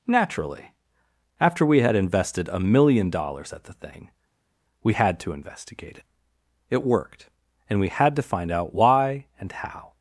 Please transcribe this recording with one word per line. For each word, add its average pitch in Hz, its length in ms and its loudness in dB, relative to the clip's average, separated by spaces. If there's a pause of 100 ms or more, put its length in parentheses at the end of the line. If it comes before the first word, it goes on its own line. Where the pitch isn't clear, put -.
"Naturally, 175 640 -2 (640)
after 165 260 2
we 147 160 6
had 117 140 2
invested 92 540 0
a 92 100 -4
million 113 500 4
dollars 73 440 -6
at 76 100 -16
the - 100 -20
thing, - 380 -18 (720)
we 113 120 2
had 98 280 2
to 82 120 -8
investigate - 680 -16
it. - 60 -20 (640)
It 127 160 -2
worked, - 440 -2 (400)
and 104 100 0
we 95 100 0
had 147 260 2
to 143 80 -2
find 85 280 -6
out 85 240 -4
why 135 520 2 (120)
and 92 140 -12
how." - 480 -14